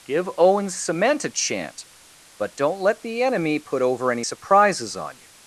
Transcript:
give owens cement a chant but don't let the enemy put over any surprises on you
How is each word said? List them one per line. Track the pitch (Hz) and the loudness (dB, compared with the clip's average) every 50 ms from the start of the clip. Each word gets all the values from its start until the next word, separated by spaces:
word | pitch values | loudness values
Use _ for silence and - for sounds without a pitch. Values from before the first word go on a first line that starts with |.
| _ | _
give | - 135 165 185 185 - | -2 -4 -2 -2 -4 2
owens | - 170 185 196 202 202 196 180 | 4 6 6 6 4 -2 -4 -6
cement | 185 - - 170 165 196 254 302 294 - | -6 -4 -4 -2 0 2 0 0 0 -4
a | 143 | -6
chant | - - - - 120 95 82 65 - - - - - - - - - - - - - | -4 -4 -4 -4 -4 -4 -6 -8 -12 -16 -20 -20 -20 -20 -20 -20 -20 -20 -20 -20 -8
but | - 104 101 - | -8 -8 -8 -4
don't | - 139 151 185 196 | -2 -2 -2 -2 0
let | 185 196 220 - | 0 0 0 0
the | - 233 226 233 247 | -6 -8 -4 -2 0
enemy | 262 247 190 165 156 151 147 | 0 0 0 0 0 -2 -2
put | - - - 131 | -2 -4 -2 0
over | 127 127 127 117 127 127 | 2 0 0 0 0 0
any | 120 120 | 0 -2
surprises | 117 - - - - - 196 196 208 208 170 - 117 101 - | -4 -6 -8 -10 0 4 6 6 6 4 2 -2 -6 -10 -10
on | 95 78 73 67 - | -10 -12 -12 -14 -18
you | - - - - - | -20 -20 -20 -20 -20